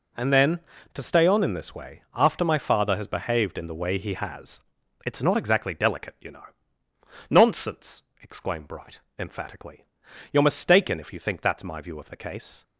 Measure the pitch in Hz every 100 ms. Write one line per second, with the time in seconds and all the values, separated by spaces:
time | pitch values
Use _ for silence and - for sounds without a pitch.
0 | _ - 131 135 143 170 _ - - -
1 | - - 170 214 151 87 - - 67 73
2 | _ 117 147 - 170 151 - 110 101 98
3 | 101 92 - 120 101 - 82 80 87 98
4 | 101 90 98 71 - - _ _ _ _
5 | - - 143 208 113 110 98 82 107 78
6 | - _ 82 73 - _ _ _ _ _
7 | _ - - 156 233 - - - - -
8 | _ _ - - 98 82 76 82 - -
9 | _ - 90 - 80 - - - _ _
10 | _ - - 143 147 - - 185 196 82
11 | 80 87 - 90 101 87 95 78 78 76
12 | - - 85 98 - - _